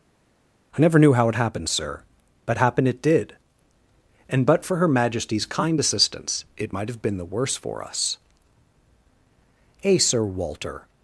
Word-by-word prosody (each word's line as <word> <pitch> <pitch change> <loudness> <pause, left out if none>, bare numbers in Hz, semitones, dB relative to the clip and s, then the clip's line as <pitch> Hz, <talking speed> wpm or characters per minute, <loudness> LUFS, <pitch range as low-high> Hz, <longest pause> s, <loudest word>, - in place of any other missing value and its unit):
I - - -3
never 165 -1 +6
knew 150 -2 +8
how 120 -2 +3
it 115 - -1
happened, 110 -9 -3
sir, - - -3 0.4
but 115 - -2
happen 125 +3 +2
it 125 0 -1
did, 155 +2 +1 0.9
and 130 0 0
but 155 +5 +4
for 185 - -3
her 180 +1 +3
Majesty's 120 -5 0
kind 155 +3 -1
assistance 135 - +1
it 105 -2 -7
might 100 +5 -6
have 115 -3 -11
been 100 -4 -3
the 90 - -9
worse - - -3
for - - -9
us. - - -2 1.7
Eh, 190 -2 +3
Sir 120 -8 +3
Walter?" 95 -3 -8
120 Hz, 160 wpm, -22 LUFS, 110-150 Hz, 1.7 s, knew